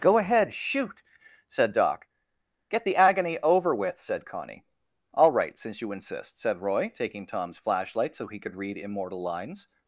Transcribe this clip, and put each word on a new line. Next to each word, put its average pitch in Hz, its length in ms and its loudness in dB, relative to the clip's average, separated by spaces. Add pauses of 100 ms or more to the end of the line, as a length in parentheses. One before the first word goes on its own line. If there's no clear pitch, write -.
"Go 196 160 6
ahead, 208 360 2
shoot!" - 500 -4 (440)
said 117 240 0
Doc. 85 360 2 (640)
"Get 220 180 -2
the 190 100 0
agony 180 440 4
over 170 360 4
with," 98 240 -2
said - 260 -6
Connie. 65 380 -12 (500)
"All 160 180 8
right, 101 280 0
since 107 220 -8
you 110 100 -6
insist," - 480 -10
said 101 220 -2
Roy, 101 280 0
taking 104 360 -6
Tom's 90 320 -6
flashlight 104 580 -2
so 110 120 -8
he 104 120 -12
could 92 160 -10
read 98 220 -6
immortal 95 440 -8
lines. 90 460 -6 (200)